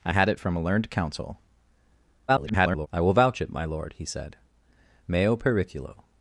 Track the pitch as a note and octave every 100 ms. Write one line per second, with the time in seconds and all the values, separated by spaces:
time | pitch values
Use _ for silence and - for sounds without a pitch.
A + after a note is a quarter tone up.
0 | E2+ F#2+ G2 - G2 E2+ E2 G#2 A2+ -
1 | D#2+ - D2 F#2 _ _ _ _ _ _
2 | _ _ - - - G#2 F2+ D#2 D2+ E2+
3 | F2+ G2 B2+ A#2 - - D#2+ D#2 - -
4 | D#2 - - - _ _ _ _ _ _
5 | - F2 G2+ A2+ C#3 A2 - D2 B1 -
6 | _ _